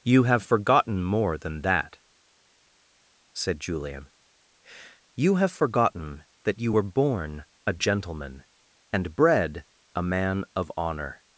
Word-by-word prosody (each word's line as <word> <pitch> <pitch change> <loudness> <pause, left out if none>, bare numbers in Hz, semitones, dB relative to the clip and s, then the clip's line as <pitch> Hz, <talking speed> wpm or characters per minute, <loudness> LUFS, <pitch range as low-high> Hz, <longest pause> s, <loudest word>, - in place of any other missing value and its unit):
"You 130 +1 +7
have 120 -1 +4
forgotten 105 -2 +3
more 100 -3 0
than 80 -1 -8
that," - - 0 1.3
said 75 - -3
Julian. 70 -4 -7 1.1
"You 185 +10 +3
have 190 0 +2
forgotten 90 - 0 0.2
that 115 - -2
you 115 -1 0
were 105 -2 +2
born 90 - -1 0.2
a - - +1
gentleman 80 -9 -3 0.5
and 95 -3 -3
bred 125 - +3 0.3
a 90 - -2
man 95 +2 -1
of 90 -3 -3
honor. 75 -4 -5
95 Hz, 120 wpm, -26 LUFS, 75-115 Hz, 1.3 s, You